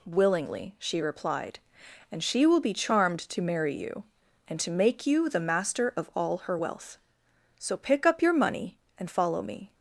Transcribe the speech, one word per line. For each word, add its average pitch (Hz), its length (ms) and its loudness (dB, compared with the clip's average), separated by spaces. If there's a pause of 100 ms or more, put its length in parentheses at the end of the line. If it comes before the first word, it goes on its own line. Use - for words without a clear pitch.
"Willingly," 170 720 0
she - 200 -4
replied; 151 600 -4 (520)
"and 165 120 -6
she 262 240 2
will 330 140 6
be 214 120 -2
charmed 185 460 2
to - 220 -6
marry 165 340 -2
you, - 300 -10 (420)
and 160 120 -8
to 175 120 -4
make 185 340 2
you 311 240 2
the 185 100 0
master 175 560 -2
of 160 200 -4
all 170 240 0
her 180 180 -4
wealth. - 420 -8 (600)
So - 180 -6
pick 285 300 2
up 330 160 6
your 339 120 6
money - 460 0 (180)
and 175 120 -8
follow 170 340 0
me." 104 400 -12